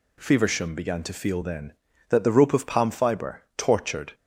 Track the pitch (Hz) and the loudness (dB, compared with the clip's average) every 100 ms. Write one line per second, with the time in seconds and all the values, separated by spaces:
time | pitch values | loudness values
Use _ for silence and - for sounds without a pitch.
0 | _ _ - 135 107 - 85 80 90 87 | _ _ 0 2 2 -2 -6 -6 -6 -6
1 | 80 92 101 90 87 78 73 _ _ _ | -8 -6 -4 -4 -4 -8 -12 _ _ _
2 | _ 120 113 113 143 135 - 117 117 - | _ 0 4 6 6 4 0 0 0 0
3 | 123 107 67 - _ - - 107 - 76 | -2 -2 -8 -12 _ -6 2 2 0 -10
4 | 73 - | -12 -18